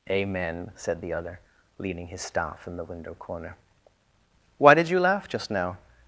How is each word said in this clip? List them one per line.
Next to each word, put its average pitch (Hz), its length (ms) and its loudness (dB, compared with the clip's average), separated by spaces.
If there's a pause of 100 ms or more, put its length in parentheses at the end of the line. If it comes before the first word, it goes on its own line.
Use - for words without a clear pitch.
'Amen!' 92 640 -2
said 85 280 -6
the 85 120 -8
other, 85 260 -8 (400)
leaning 87 280 -6
his 90 140 -14
staff 85 460 -6
in 90 100 -10
the 85 80 -8
window 85 300 -12
corner. 85 400 -12 (1000)
'Why 147 180 10
did 165 140 4
you 185 100 2
laugh 190 300 2
just - 220 -6
now? 92 260 -2 (300)